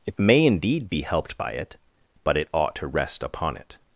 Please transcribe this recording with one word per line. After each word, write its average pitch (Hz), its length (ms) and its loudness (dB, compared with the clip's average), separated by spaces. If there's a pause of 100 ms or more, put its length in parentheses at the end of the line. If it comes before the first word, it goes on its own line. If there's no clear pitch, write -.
It - 140 -8
may 120 260 6
indeed 110 440 2
be 78 120 -2
helped - 360 -4
by 58 140 -6
it, 65 260 -8 (460)
but 73 140 0
it 76 160 -2
ought 78 240 0
to 76 120 -8
rest 69 360 -4
upon 67 340 -4
it. - 200 -20 (180)